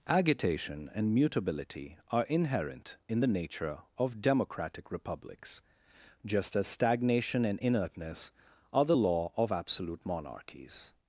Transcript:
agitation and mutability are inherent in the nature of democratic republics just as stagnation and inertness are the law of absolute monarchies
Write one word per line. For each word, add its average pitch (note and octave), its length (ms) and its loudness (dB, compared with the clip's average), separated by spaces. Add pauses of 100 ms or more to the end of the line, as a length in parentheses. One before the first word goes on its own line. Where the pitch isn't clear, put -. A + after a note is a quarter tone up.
agitation F#2 880 2
and G#2+ 180 2
mutability E2+ 840 0 (120)
are A#2 120 2
inherent C3+ 760 -2 (100)
in A2+ 140 0
the C3+ 80 4
nature E2 520 -2 (180)
of A#2+ 240 -2
democratic G2+ 680 0
republics - 720 -10 (640)
just G#2 320 0
as G2+ 100 2
stagnation A#2+ 800 2
and G2+ 160 0
inertness F2+ 760 -2 (400)
are C3+ 120 4
the D#3+ 120 4
law F2 440 2
of A2 160 2
absolute E2+ 520 -4
monarchies C#2 880 -10 (140)